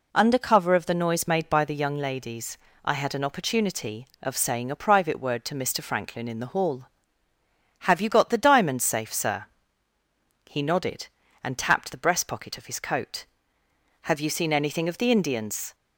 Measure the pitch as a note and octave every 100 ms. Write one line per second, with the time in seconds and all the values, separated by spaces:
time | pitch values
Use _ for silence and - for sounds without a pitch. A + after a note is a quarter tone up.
0 | _ - A3 B3+ - G#3+ F3 F3+ E3 F3
1 | E3+ E3+ - E3 D#3+ D#3 D3+ D3 C#3+ C#3+
2 | C#3 C3 A#2+ A#2 - - _ _ - D3
3 | C#3+ C#3 C#3 - - A3+ G3+ - A#2 G#2+
4 | B2+ _ - - - A#2+ B2 D3 - G3+
5 | D#3 - B2+ A#2+ - C#3+ B2+ - - A2+
6 | F#2+ A#2 A#2 A2+ B2 F#3+ F#3 C3 C3 _
7 | _ _ _ _ _ _ _ _ - F3
8 | G#3+ A3+ - A#3 C#4+ C4+ E3+ B2+ - A2+
9 | A2+ - A2+ G2+ - _ _ _ _ _
10 | _ _ _ _ _ D3 C#3+ F3+ A2+ -
11 | - _ _ _ - C3 - - - C3
12 | D#3+ F3+ - A#2 - - - - - D3
13 | - - - _ _ _ _ _ _ _
14 | - D#3 D3+ - E3 D3+ D3 E3+ E3 E3+
15 | A#3+ A3+ D#3 A#2+ G#2+ - - _ _